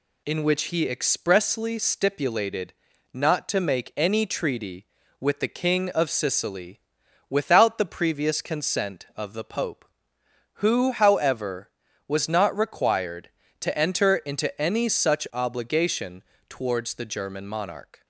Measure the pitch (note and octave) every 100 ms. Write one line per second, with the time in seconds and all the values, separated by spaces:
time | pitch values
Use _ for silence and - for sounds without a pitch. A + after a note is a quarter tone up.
0 | _ _ - D#3 D3+ D3+ - F3 D#3 B2
1 | - - E3+ F#3+ - - A3+ A3+ - -
2 | G3 G3 C3 A2+ G2+ F#2+ F2+ _ _ _
3 | _ B2+ C#3+ F3 - G3 E3+ B2+ - -
4 | E3+ G#3+ A3 - D#3 B2 G2+ F2+ _ _
5 | _ _ C#3 C#3+ C3 - F3 F3+ F#3 D#3+
6 | E3 - C#3+ - A2 F#2+ F2+ G2+ _ _
7 | _ _ _ C#3 - F3+ A3+ - G3 -
8 | E3 D3 D3+ D3+ - D#3 - C3 G2+ F#2+
9 | - - G#2 A2 G#2+ - F#2+ - _ _
10 | _ _ _ _ _ - G#3 A#3+ C4 A#3
11 | G#3 G3+ D3 A#2 G#2 F#2 G#2 _ _ _
12 | - D3+ D3+ E3+ G3+ G3+ A3 - A#2+ G2
13 | F2+ F2 - _ _ _ E3+ D3+ E3 F3+
14 | G3 F#3+ D3 C#3+ D3 - D#3 A3 A#3 -
15 | D#3+ D3+ - B2 B2 B2 A#2+ D#3 E3+ -
16 | F#2+ F2+ _ _ _ - B2+ A#2+ A#2 -
17 | A2+ G#2+ G2 G2 G2+ G#2+ F#2+ D#2 - -